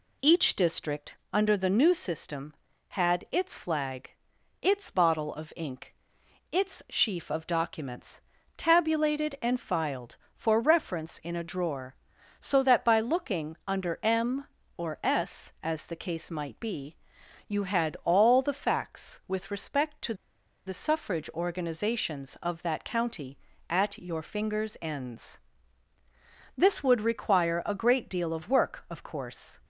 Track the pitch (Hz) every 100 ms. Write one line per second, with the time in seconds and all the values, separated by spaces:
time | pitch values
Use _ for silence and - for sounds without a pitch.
0 | _ _ 285 339 - - 175 - - 147
1 | - - _ 208 214 202 185 202 320 349
2 | - 156 - 139 147 _ _ _ _ -
3 | 175 175 - 349 381 - - 151 135 131
4 | - _ _ _ _ _ 339 392 - -
5 | 170 156 151 - 156 - 156 131 - _
6 | _ _ _ _ _ 359 392 - - -
7 | - 180 - 160 - 170 165 - 135 120
8 | - - _ _ _ - 320 339 320 311
9 | 302 302 302 - 233 254 - 170 156 135
10 | 120 - _ _ - 220 240 - - 170
11 | 156 - 175 170 170 185 175 139 131 _
12 | _ _ - _ - 269 262 240 - 220
13 | 226 302 - 180 151 160 - 190 180 -
14 | 214 226 233 269 - _ _ - 170 -
15 | - 175 185 - - _ 165 160 - 160
16 | - 165 - 160 143 - 226 160 139 _
17 | _ _ - - _ 202 185 202 160 -
18 | - 180 226 254 262 269 240 151 127 -
19 | - - - 185 - 202 - 285 302 -
20 | - 214 _ _ _ _ - 185 - 311
21 | - 170 - 160 175 170 170 160 214 233
22 | - 143 135 - 175 170 170 156 - 233
23 | 233 - 131 143 - _ _ 175 208 -
24 | 180 160 - 208 214 214 214 - 160 147
25 | 127 113 - - _ _ _ _ _ _
26 | _ _ _ - - - 370 - 269 240
27 | 220 226 - 190 170 170 - 202 233 262
28 | - 180 165 160 170 254 156 - - 165
29 | - 151 123 - - -